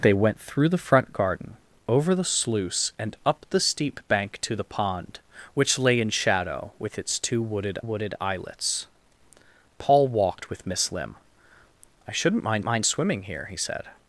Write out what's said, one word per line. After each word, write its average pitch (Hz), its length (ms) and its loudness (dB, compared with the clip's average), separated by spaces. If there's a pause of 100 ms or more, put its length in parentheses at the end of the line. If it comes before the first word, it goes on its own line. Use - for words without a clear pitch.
They 104 120 8
went 104 260 4
through 147 300 0
the 180 80 2
front - 360 4
garden, 95 440 -2 (300)
over 151 280 4
the 180 80 -2
sluice, - 760 0
and 107 180 -6 (100)
up - 260 0
the 190 80 2
steep - 480 -2
bank 104 340 0
to - 140 -4
the 101 80 -6
pond, 92 560 -4 (340)
which - 240 2
lay 127 220 4
in 110 100 0
shadow, 90 720 0
with - 180 -6
its - 220 -4
two 117 240 0
wooded 101 380 -4
wooded 107 380 -4
islets. - 680 -4 (880)
Paul 143 300 6
walked 104 420 0
with - 160 -10
Miss - 260 -4
Limb. 71 240 -6 (920)
"I 110 40 -10
shouldn't 196 320 0
mind 107 220 0
mind 113 200 0
swimming 143 380 0
here," 82 260 -10
he 92 80 -12
said. - 260 -6 (260)